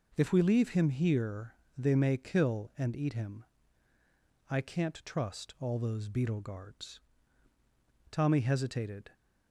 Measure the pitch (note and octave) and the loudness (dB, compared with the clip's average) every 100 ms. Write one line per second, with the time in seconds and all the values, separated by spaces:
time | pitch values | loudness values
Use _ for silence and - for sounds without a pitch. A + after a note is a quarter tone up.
0 | _ - D3 F#3 F3 A3+ A#3 F3+ D#3+ C3 | _ -2 4 4 6 4 4 2 2 2
1 | F3 C3+ A2 G#2 A2 _ _ - C#3 C3+ | 2 2 0 -6 -12 _ _ -2 2 4
2 | C3+ C3 - F#3+ C3+ A2 G#2 - B2+ A#2+ | 4 0 0 2 2 0 -8 -4 -4 -2
3 | C#3+ A2+ G#2 G#2 - _ _ _ _ _ | -4 -4 -8 -10 -18 _ _ _ _ _
4 | _ _ _ _ _ C3+ - - E3 - | _ _ _ _ _ -6 -4 -4 -4 -6
5 | - E3 A2 - - - B2+ A#2+ A#2 A2 | -8 -4 -4 -6 -18 -8 -4 -2 -2 -4
6 | G#2+ A2+ B2 G#2+ G2+ F#2+ F#2+ - - - | -4 -2 -2 -4 -8 -12 -16 -18 -18 -18
7 | _ _ _ _ _ _ _ _ _ _ | _ _ _ _ _ _ _ _ _ _
8 | _ - D3+ D3+ A#2+ C3+ C3 A#2+ G#2+ G2+ | _ 0 4 4 2 0 -2 -4 -6 -10
9 | - _ _ _ _ | -16 _ _ _ _